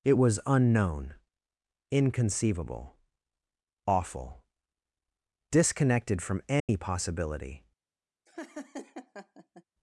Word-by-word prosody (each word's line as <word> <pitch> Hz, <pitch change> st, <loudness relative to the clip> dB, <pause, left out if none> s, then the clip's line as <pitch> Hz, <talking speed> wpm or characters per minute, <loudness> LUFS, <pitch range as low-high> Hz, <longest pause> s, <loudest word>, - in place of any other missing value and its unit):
It 140 Hz, 0 st, +5 dB
was 120 Hz, -4 st, +4 dB
unknown, 105 Hz, -, +2 dB, 0.8 s
inconceivable, 115 Hz, -, -1 dB, 0.9 s
awful, 90 Hz, -10 st, -3 dB, 1.1 s
disconnected 120 Hz, -, +2 dB
from 95 Hz, 0 st, -5 dB
any 140 Hz, -6 st, 0 dB
possibility! 85 Hz, -6 st, -6 dB
105 Hz, 55 wpm, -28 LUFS, 85-125 Hz, 1.1 s, It